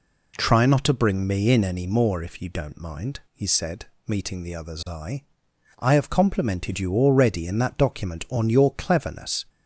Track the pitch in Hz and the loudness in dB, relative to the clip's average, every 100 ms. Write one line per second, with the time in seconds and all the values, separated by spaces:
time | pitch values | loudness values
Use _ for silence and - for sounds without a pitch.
0 | _ _ _ - - 113 127 139 - 135 | _ _ _ -6 2 4 6 4 2 2
1 | 113 95 95 98 104 127 98 90 90 110 | 2 2 0 0 4 4 2 -2 -2 2
2 | 113 90 82 - 92 87 76 - 82 73 | 2 0 -6 -10 -8 -8 -10 -12 -12 -8
3 | 120 143 _ _ 101 - 82 92 - _ | -8 -10 _ _ -4 -4 -4 -10 -16 _
4 | - 104 - 92 87 85 80 80 87 80 | -6 -4 -4 -8 -8 -10 -10 -10 -10 -10
5 | 78 139 _ _ _ _ _ _ 123 147 | -8 -10 _ _ _ _ _ _ 2 2
6 | - - 196 - 123 92 - 95 92 98 | 2 2 2 2 -2 -2 -4 -4 -2 2
7 | 139 135 123 90 85 104 123 - 131 - | 4 6 4 2 -4 -2 -2 0 0 0
8 | 95 82 - 123 113 120 139 - - 180 | -8 -8 -6 -2 2 4 4 0 0 0
9 | - 67 - - - _ | 0 -10 -8 -8 -10 _